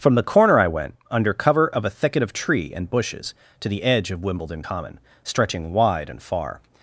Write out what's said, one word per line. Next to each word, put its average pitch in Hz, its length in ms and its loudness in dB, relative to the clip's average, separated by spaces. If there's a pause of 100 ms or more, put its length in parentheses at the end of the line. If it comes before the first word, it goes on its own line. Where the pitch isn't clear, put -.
From 135 140 4
the 117 80 2
corner 202 360 6
I 95 80 4
went, 80 280 -4 (160)
under 110 200 2
cover 151 360 2
of 110 180 -4
a 107 60 0
thicket 147 320 0
of 104 100 -4
tree 98 420 -2
and 90 140 -6
bushes, - 460 -4 (240)
to 113 100 -6
the 101 140 -4
edge 120 260 2
of 90 140 -6
Wimbledon 82 400 -6
Common, 85 400 -10 (240)
stretching 87 480 -2
wide 92 360 2
and 62 140 -16
far. 73 380 -6 (220)